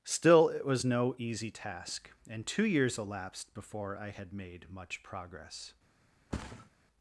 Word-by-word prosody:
Still 160 0 +8
it - - -6
was 130 -3 +1
no 125 0 +1
easy 115 -2 -5
task, - - -9 0.2
and 110 -1 -10
two 205 - +1
years 135 - +3
elapsed 100 -3 -8
before 100 -1 -9
I 105 -1 -10
had 100 -2 -14
made 90 -3 -13
much 95 -1 -10
progress. - - -13
110 Hz, 135 wpm, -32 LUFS, 100-125 Hz, 0.2 s, Still